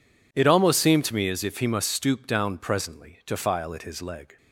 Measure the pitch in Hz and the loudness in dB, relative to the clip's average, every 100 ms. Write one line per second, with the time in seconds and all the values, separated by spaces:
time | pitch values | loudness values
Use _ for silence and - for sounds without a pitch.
0 | _ _ _ - 135 180 185 - 160 160 | _ _ _ 2 6 6 6 4 4 4
1 | - 110 95 92 101 - 123 110 - - | 2 -2 0 -2 -6 -2 -2 -2 -2 -2
2 | 139 127 - 113 101 90 - 101 87 76 | -2 -2 -2 -2 -2 -4 -4 -4 -4 -14
3 | 76 80 - 101 - 87 82 82 87 78 | -20 -20 -8 -4 -2 -2 -4 -10 -12 -12
4 | 87 82 71 - _ | -12 -12 -16 -20 _